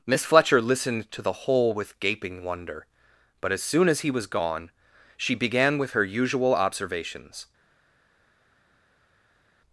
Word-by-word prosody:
Miss 130 +2 +2
Fletcher 160 -5 +7
listened 115 -3 -2
to - - -10
the 95 - -5
whole 125 -4 +3
with 105 -1 -8
gaping 95 -3 -3
wonder. 90 -1 -9 0.5
But 95 - -3
as 95 - -2
soon 175 +5 +3
as 155 -2 +2
he 150 - -1
was 125 -6 -4
gone, 85 -1 -4 0.5
she - - -1
began 130 +4 +2
with 135 -2 -3
her - - +2
usual 130 +5 +1
observations. 95 -3 -5
120 Hz, 135 wpm, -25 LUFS, 95-130 Hz, 0.5 s, Fletcher